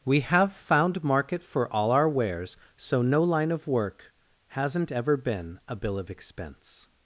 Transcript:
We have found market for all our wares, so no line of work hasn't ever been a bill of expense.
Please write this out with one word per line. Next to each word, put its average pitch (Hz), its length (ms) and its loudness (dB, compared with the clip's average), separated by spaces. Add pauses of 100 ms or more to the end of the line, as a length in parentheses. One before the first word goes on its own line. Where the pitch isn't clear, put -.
We 139 180 2
have 185 300 2
found 170 520 0
market 139 400 0
for 123 280 -2
all 107 200 2
our 147 180 4
wares, 95 480 -2 (180)
so - 260 -2
no 135 220 2
line 165 280 0
of 160 160 -6
work 113 460 -2 (360)
hasn't 147 420 -2
ever 127 240 2
been 98 520 -6
a 123 80 -8
bill 98 240 -4
of 90 100 -8
expense. - 800 -12 (180)